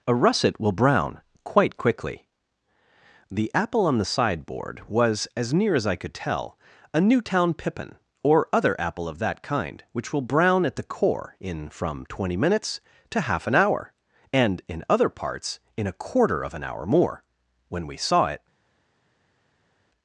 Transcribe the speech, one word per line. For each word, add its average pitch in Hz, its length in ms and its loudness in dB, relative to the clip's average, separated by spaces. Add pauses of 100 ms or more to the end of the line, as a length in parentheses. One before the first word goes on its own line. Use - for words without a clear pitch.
A 123 80 4
russet 123 440 2
will 104 120 2
brown 98 500 2 (220)
quite - 340 0
quickly. - 480 -2 (1040)
The 107 240 -2
apple 208 320 2
on 135 140 4
the 98 60 2
sideboard 71 840 -4
was, 113 380 2 (100)
as 120 160 -2
near 190 220 2
as 110 100 0
I 95 100 2
could - 200 -10
tell, 76 440 -6 (360)
a 156 80 2
Newtown 190 520 2
pippin - 420 -8 (280)
or 151 300 4
other 170 260 2
apple 85 300 -4
of 80 100 -10
that 98 240 -4
kind, 87 480 -6
which - 220 -6
will 147 80 0
brown 175 440 2
at 127 120 -2
the - 80 -6
core - 560 -2
in 80 280 -6
from 71 380 -6
twenty 90 300 -4
minutes 180 420 0 (320)
to 226 100 -2
half 110 260 -2
an 113 80 0
hour, 190 380 2 (400)
and 120 360 4
in 82 200 -8
other 220 200 4
parts - 500 -8 (160)
in 107 120 -2
a 92 60 -4
quarter 123 500 0
of 71 100 -6
an 156 100 -8
hour 65 220 -8
more. 127 400 2 (420)
When 87 180 -6
we 69 120 -12
saw 170 300 2
it 73 140 -6 (1600)